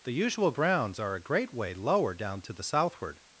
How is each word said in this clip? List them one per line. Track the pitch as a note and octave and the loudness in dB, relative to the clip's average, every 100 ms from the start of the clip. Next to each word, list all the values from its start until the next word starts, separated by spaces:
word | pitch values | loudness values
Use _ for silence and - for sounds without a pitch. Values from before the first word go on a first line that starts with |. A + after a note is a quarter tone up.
The | - | -2
usual | B2+ A#3 A3+ F#3+ | 0 0 2 2
browns | C3 E3 F3+ G#2+ F#2 | 4 4 4 0 -2
are | G#2 | -2
a | F#2+ | -4
great | - E3 B3+ | 0 0 0
way | A#2+ F#2+ | -4 -4
lower | F2+ A2+ G3+ B2 | -2 2 2 2
down | F2+ G#2 G2 | -2 -4 -6
to | - | -8
the | G2+ | -8
southward. | - D3 E3+ - E2+ - - - | 0 2 2 -2 -10 -10 -20 -20